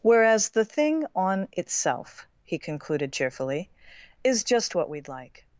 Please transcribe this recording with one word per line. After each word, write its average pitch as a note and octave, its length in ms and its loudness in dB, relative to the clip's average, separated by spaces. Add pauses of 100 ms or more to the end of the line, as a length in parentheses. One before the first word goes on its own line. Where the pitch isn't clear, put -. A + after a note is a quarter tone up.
Whereas A3+ 480 6
the A3 160 2
thing D4+ 420 0 (100)
on F#3+ 360 0
itself," - 720 -6 (180)
he - 140 -6
concluded C#3+ 560 -6
cheerfully, C3+ 580 -4 (520)
"is B3+ 220 0
just A#3 320 -2
what D#3 140 -2
we'd D3 200 -12
like." B2+ 380 -16 (140)